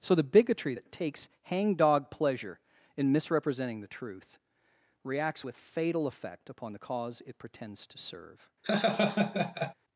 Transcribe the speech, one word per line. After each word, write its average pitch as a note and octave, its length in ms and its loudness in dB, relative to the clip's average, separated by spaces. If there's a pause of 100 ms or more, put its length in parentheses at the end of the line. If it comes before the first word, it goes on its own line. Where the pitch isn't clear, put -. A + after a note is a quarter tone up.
So - 140 4
the D#3+ 80 4
bigotry G3+ 500 6
that - 200 -10
takes - 340 -6 (240)
hangdog D#3+ 580 4
pleasure A#2 520 -2 (340)
in C#3 160 2
misrepresenting C3+ 720 0
the G2+ 60 -12
truth - 520 -14 (640)
reacts C#3+ 420 -4
with B2 140 -10
fatal E3 500 -2
effect G2+ 440 -8
upon A2+ 240 -12
the G2+ 40 -14
cause A#2+ 480 -6
it B2+ 140 -16
pretends G#2+ 480 -14
to - 120 -18
serve. - 520 -14 (1500)